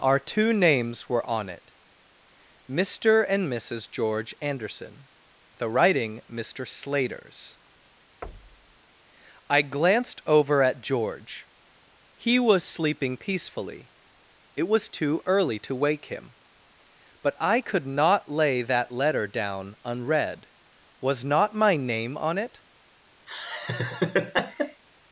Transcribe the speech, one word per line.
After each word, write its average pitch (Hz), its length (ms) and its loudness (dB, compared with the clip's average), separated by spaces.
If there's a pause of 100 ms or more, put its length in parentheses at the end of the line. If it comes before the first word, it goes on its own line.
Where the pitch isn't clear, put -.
Our 135 160 4
two 220 340 0
names 143 560 2
were 120 220 0
on 110 180 -2
it - 260 -16 (920)
Mister 196 540 2
and 196 260 0
Missus 120 380 -4
George 110 560 -2
Anderson: 131 640 -8 (520)
the 117 120 -4
writing, 123 580 2
Mister 117 380 -8
Slater's. - 920 -4 (1900)
I 147 140 4
glanced 165 640 0
over 147 380 4
at 127 180 2
George. 107 680 -4 (680)
He 240 240 2
was 214 240 4
sleeping 143 540 0
peacefully. - 760 -4 (680)
It 165 120 0
was 214 200 2
too - 380 -2
early 180 320 2
to - 160 -6
wake 147 320 0
him, - 280 -12 (920)
but 143 160 2
I 208 220 2
could 143 260 -2
not 147 420 2
lay 147 320 2
that 123 300 0
letter 127 340 0
down 101 580 -6
unread; 120 640 -2 (560)
was 127 220 0
not 175 320 2
my 214 220 4
name 123 380 -4
on 160 220 -2
it? 226 240 -8 (2500)